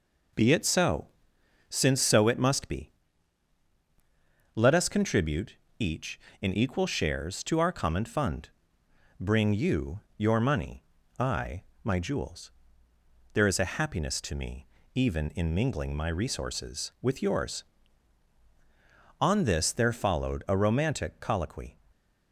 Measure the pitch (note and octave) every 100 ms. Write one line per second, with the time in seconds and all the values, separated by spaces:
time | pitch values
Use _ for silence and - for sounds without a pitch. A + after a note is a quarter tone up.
0 | _ _ _ - A2+ D#3 - - E3+ D2+
1 | - _ _ _ _ _ _ - C3+ C3+
2 | - A#2+ G#2+ B2+ B2+ C3+ - C#2 C2+ _
3 | _ _ _ _ _ _ _ _ _ _
4 | _ _ _ _ _ - A#2 E3+ - -
5 | G2 G#2 D#2+ D2+ G#2 - _ _ E2+ D#2+
6 | - - - - G2 F#2 C3 - F#3 -
7 | D#2+ C2+ D#2 - - D#3+ E3+ - F2 E2+
8 | A2+ - C3 B1+ - _ _ _ _ _
9 | _ _ F#2 A2 G#2 G#2 F3 E2+ C2+ F2+
10 | _ - G#2+ A2 B2 C#3+ C2 - _ _
11 | _ - B2+ G#2 A#2+ E2+ - _ A2 F#2
12 | F2 C#3 C#2+ - - - - - _ _
13 | _ _ - - G#2 - F#2 - D#3 F#2+
14 | C#2 - - D2 B1+ B1+ - - _ B2+
15 | B2+ D#2+ D2+ - E2 E2 C3 D2+ C#2 D2
16 | E2 E2 A2 - B1+ - B1+ B1+ - _
17 | B2 C#3 G3 E3 B1+ - - _ _ _
18 | _ _ _ _ _ _ _ _ _ -
19 | - _ D3 G#3 C#3 D#2+ - - A#2 A#2
20 | G#2 D#2 C2+ C#2 - F#2+ G#2 A#2+ D#3+ -
21 | D#2 - - G#2 D#2 - B1+ - _ _
22 | _ _ _